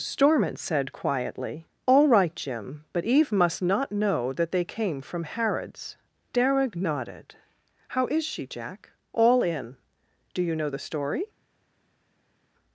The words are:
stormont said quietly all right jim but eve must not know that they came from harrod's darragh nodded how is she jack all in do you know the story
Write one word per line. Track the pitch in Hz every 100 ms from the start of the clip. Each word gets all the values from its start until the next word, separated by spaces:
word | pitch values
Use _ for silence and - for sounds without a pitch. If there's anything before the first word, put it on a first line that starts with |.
stormont | - - 285 311 170 -
said | - 151 135
quietly | - 160 139 123 - 120 143 - _
all | - 262 294
right | 226 175
jim | - - 117 104 147 _
but | 180
eve | - 269 302
must | 202 170 -
not | 180 202 277
know | 202 208 151 123
that | 135 165
they | 180
came | 175 - 214 139
from | - 170
harrod's | 165 233 226 139 95 - - - _ _ _
darragh | 240 254 269 269 170
nodded | 180 147 110 87 - - _ _ _ _ _
how | 254 262
is | 311
she | 302 - 135
jack | 123 117 196 - _ _
all | - 226 254
in | 185 160 117 131 _ _ _ _ _
do | -
you | 175
know | 160 151
the | 139
story | - 151 143 208 415 _ _ _ _ _ _ _ _ _ _ _ _ _ _